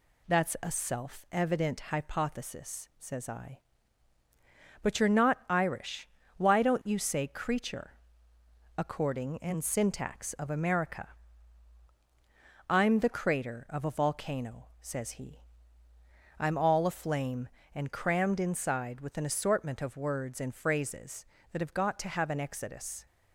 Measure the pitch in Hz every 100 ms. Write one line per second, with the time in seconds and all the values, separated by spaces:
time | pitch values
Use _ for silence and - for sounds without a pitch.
0 | _ _ - 170 160 - 160 - - 123
1 | 131 - - 180 170 165 160 131 - 151
2 | - 165 151 - - 76 - - - _
3 | - 131 120 117 123 131 _ _ _ _
4 | _ _ _ _ _ _ - - 208 -
5 | 214 214 247 262 - 180 190 131 - -
6 | - _ _ - 190 202 240 247 208 208
7 | - 151 143 - - 247 - - - -
8 | _ _ _ _ _ _ - - 160 -
9 | 147 131 127 160 175 170 - - 208 -
10 | 123 - - - 147 151 170 180 160 -
11 | - - - - - - - - - _
12 | _ _ _ _ - - - 180 208 220
13 | 240 - - 143 120 117 - 147 151 147
14 | 147 143 - 135 117 117 - - - 135
15 | 117 - 127 - - - - - - -
16 | - - - - 156 156 160 160 175 -
17 | 160 143 131 123 123 - _ 147 143 -
18 | 180 175 190 190 180 175 - 131 123 123
19 | 139 - 151 - 196 214 151 127 139 139
20 | 143 139 131 127 131 - 160 151 139 -
21 | - - - _ _ 170 165 - 196 -
22 | 196 175 156 147 143 - 104 120 - -
23 | - _ _